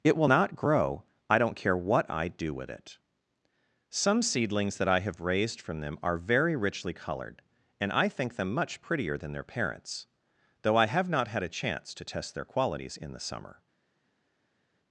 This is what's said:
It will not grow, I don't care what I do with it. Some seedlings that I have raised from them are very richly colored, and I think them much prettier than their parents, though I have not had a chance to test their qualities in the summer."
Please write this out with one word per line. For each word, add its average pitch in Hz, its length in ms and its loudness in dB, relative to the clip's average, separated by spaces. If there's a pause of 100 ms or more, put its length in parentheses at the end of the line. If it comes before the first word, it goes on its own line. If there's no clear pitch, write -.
It 156 140 6
will 156 120 6
not 147 300 4
grow, 95 480 2 (240)
I 110 120 4
don't 113 160 2
care 98 200 2
what 92 340 2
I 80 180 -2
do 80 260 -4
with 65 160 -8
it. - 300 -16 (880)
Some 214 320 2
seedlings 104 560 0
that 90 100 0
I 92 120 4
have 92 220 -4
raised 95 380 0
from 82 200 -6
them 76 240 -6
are 87 140 0
very 123 380 2
richly 101 380 -2
colored, 64 480 -8 (380)
and 101 120 -2
I 160 160 2
think 131 280 -4
them 95 180 -2
much 143 300 -4
prettier 92 360 -2
than 76 140 -8
their 71 140 -6
parents, - 600 -6 (560)
though 107 120 4
I 113 120 8
have 180 220 0
not 131 200 0
had 104 160 -2
a 82 40 -6
chance - 460 -6
to - 100 -12
test - 300 -8
their 69 100 -6
qualities 78 520 -4
in 73 160 -10
the 60 80 -12
summer." 50 400 -12 (1300)